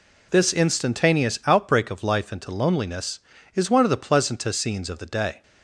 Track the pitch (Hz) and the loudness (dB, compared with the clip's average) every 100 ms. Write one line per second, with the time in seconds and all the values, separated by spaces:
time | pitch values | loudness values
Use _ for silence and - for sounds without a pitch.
0 | _ _ _ 185 180 170 165 - 127 117 | _ _ _ 2 2 2 0 0 -2 2
1 | 165 160 120 - - 185 - 123 104 92 | 2 4 0 -2 2 2 4 0 0 -4
2 | 107 107 - 95 - 92 147 175 95 87 | 0 0 -2 -10 -8 -2 0 0 -2 -6
3 | - - _ - _ - 180 247 240 135 | -8 -12 _ -20 _ -4 2 2 2 0
4 | - 143 - 117 113 - 117 101 87 85 | 2 0 2 -4 -4 -4 -4 -4 -8 -10
5 | 87 110 104 - _ _ | -8 -4 -4 -6 _ _